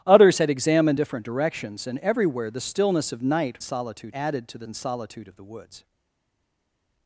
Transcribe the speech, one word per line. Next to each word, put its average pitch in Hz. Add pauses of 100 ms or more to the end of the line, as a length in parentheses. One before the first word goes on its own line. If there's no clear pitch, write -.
Others 196
had 156
examined 151
different 135
directions, 120
and 127
everywhere 165
the 123
stillness 190
of 120
night 139
solitude 120
added 139
to 120
the 117
and 110
solitude 117
of 92
the 98
woods. 98 (1200)